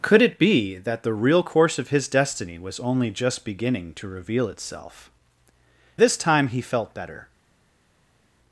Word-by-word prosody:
Could 215 +3 +7
it 235 - +2
be 100 - +3
that 115 +5 -6
the 115 - -2
real 135 +12 +3
course 160 0 +2
of 135 -3 -6
his 145 -2 0
destiny 135 -10 -1
was 95 +2 -11
only 125 -2 -1
just 125 +4 -3
beginning 105 -5 -5
to 105 - -13
reveal 105 +6 -4
itself? - - -13 0.8
This 235 +2 +5
time, 150 -4 +3
he 125 0 -5
felt - - -5
better. - - -13
125 Hz, 155 wpm, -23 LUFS, 110-145 Hz, 0.8 s, Could